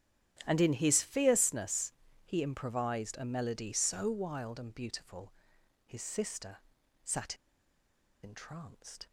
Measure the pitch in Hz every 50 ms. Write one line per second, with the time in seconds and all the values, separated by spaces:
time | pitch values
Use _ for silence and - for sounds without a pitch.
0 | _ _ _ _ _ _ _ - - - 156 156 170 160 143 120 151 151 135 -
1 | - - - 277 277 262 247 - - - - 120 95 - - - - - _ _
2 | - - - - - - - 170 143 143 135 - - 123 110 123 120 120 120 113
3 | 110 104 - - 131 123 123 127 123 120 117 110 117 104 95 - - - - 185
4 | 196 220 226 208 190 170 151 139 120 113 117 123 123 113 107 - 123 113 - -
5 | - - - 90 98 - - - _ _ _ _ _ _ _ _ _ _ - 117
6 | - - - - 214 - - - - 98 98 - _ - _ _ _ _ _ _
7 | _ - - 131 - - - - _ _ _ _ _ _ _ _ _ _ _ _
8 | _ _ _ _ - 104 107 - - - 151 170 160 101 - _ - - - -
9 | - _